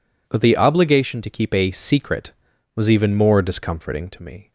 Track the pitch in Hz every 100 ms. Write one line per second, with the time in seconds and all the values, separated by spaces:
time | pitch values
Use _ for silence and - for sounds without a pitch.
0 | _ _ _ 113 117 113 123 170 165 143
1 | 131 120 104 - 110 98 95 - - 143
2 | - - - _ _ _ _ - 107 110
3 | 104 101 107 104 92 - - 82 - 73
4 | 90 - 82 90 _